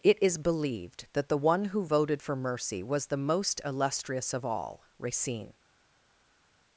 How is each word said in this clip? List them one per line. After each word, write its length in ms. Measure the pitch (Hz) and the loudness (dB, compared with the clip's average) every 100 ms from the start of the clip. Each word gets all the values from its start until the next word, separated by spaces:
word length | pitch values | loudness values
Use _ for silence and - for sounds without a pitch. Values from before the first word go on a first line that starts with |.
It 140 | 185 208 | 6 6
is 200 | 190 170 | 4 2
believed 680 | 160 165 147 110 87 - - | 0 0 0 -4 -8 -14 -4
that 160 | 143 139 | -4 0
the 80 | 147 | 2
one 280 | 151 175 | 4 2
who 200 | 202 202 | 0 -2
voted 380 | 170 151 151 143 | 2 2 4 -2
for 160 | - | -2
mercy 480 | 135 131 123 - 98 | -4 -2 -4 -4 -6
was 240 | 104 143 - | -2 -4 -2
the 100 | 139 | -4
most 440 | 139 175 196 - | 0 0 0 -4
illustrious 640 | 143 135 135 - - 127 - | -4 -2 0 -2 -4 -6 -4
of 140 | 131 | -4
all, 380 | 123 107 62 - _ _ | -2 -4 -4 -12 _ _
Racine. 540 | 123 - - 117 104 - _ _ _ _ _ _ _ _ _ _ _ | -6 -4 -4 -6 -8 -18 _ _ _ _ _ _ _ _ _ _ _